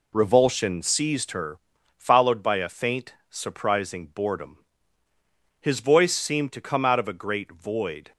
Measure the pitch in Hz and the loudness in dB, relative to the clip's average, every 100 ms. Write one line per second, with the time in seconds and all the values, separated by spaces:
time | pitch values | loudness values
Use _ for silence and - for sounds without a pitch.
0 | _ 110 101 123 127 - 104 87 - - | _ 0 6 6 6 2 -4 -4 -4 -2
1 | 151 139 - 95 78 76 _ _ _ _ | -2 -4 -6 -8 -10 -12 _ _ _ _
2 | - 127 127 113 101 101 87 - 120 127 | 4 6 6 0 -2 -2 -4 -4 -4 -4
3 | - _ _ - 107 - 110 101 95 92 | -10 _ _ -12 -12 -6 -2 -2 -2 -10
4 | 78 101 104 92 71 76 _ _ _ _ | -12 -6 -4 -4 -8 -18 _ _ _ _
5 | _ _ _ _ _ _ 151 127 117 156 | _ _ _ _ _ _ -4 -2 4 4
6 | 180 - - 151 143 - - 139 135 123 | 4 -2 -4 -4 -4 -10 -4 -2 2 0
7 | 110 90 98 104 98 85 98 110 95 76 | -2 -8 -6 -6 -8 -14 -8 -6 -6 -8
8 | 76 | -16